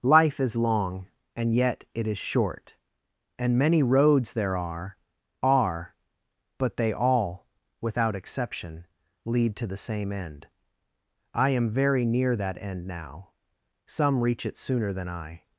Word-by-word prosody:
Life 155 +2 +7
is 130 -4 0
long 105 -5 0 0.3
and 115 -1 0
yet 125 0 +1
it 115 -1 -3
is 105 -2 -2
short, - - -2 0.6
and 125 0 +1
many 155 +2 +5
roads 135 0 +5
there 100 -5 -1
are 90 +2 -6 0.5
are, 105 -11 +2 0.6
but 130 -3 -2
they 110 -2 +1
all, 115 -8 +1 0.4
without 115 -2 0
exception, 90 -6 -6 0.4
lead 115 -2 +1
to 115 - -3
the 95 +1 -7
same 105 -2 -3
end. 80 -7 -9 0.9
I 135 - +3
am 120 -4 +1
very 135 +1 +2
near 125 +1 +2
that 95 -2 -4
end 95 -3 -7
now; 85 0 -11 0.5
some 140 -4 +1
reach 120 -1 0
it - - -4
sooner 115 -7 -1
than 90 -1 -6
I. 85 -1 -10
115 Hz, 140 wpm, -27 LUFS, 95-125 Hz, 0.9 s, Life